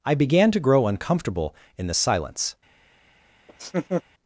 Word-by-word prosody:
I 150 - +1
began 165 +9 +5
to 210 - +1
grow 135 - +4
uncomfortable 95 - -3 0.2
in 90 - -7
the 85 - -5
silence. - - 0
135 Hz, 115 wpm, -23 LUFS, -, 0.2 s, began